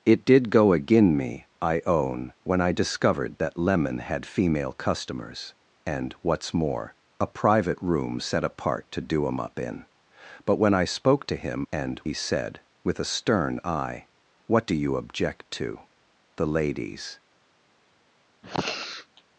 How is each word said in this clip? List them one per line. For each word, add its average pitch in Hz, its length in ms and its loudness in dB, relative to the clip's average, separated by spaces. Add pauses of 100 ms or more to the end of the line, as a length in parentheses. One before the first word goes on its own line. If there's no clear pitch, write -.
It 113 220 4
did 131 240 6
go 107 240 6
agin 87 420 6
me, 64 300 -4 (160)
I 82 240 0
own, 64 480 -2 (100)
when 90 160 0
I 90 120 2
discovered 82 680 -2
that 80 220 -4
Lemon 85 400 0
had 69 260 -6
female 76 480 0
customers, - 800 -6 (320)
and, 67 380 -6
what's 82 320 -2
more, 65 400 -2 (240)
a - 80 0
private 104 540 2
room 67 400 -2
set 78 240 -2
apart - 480 -4
to - 80 -4
do 73 260 0
'em 65 140 -4
up 55 180 -8
in; 60 280 -8 (580)
but 101 100 4
when 101 180 4
I 90 120 4
spoke - 420 0
to 85 100 -4
him 69 340 -6
and 64 360 -4
he 76 60 -4
said, 58 480 -4 (200)
with 87 200 -2
a - 100 -4
stern 73 540 0
eye: 67 420 -6 (400)
"'What 113 200 2
do 90 80 0
you 71 200 0
object 64 560 -6
to? 55 300 -8 (560)
The 80 100 0
ladies?' 67 720 -4 (2250)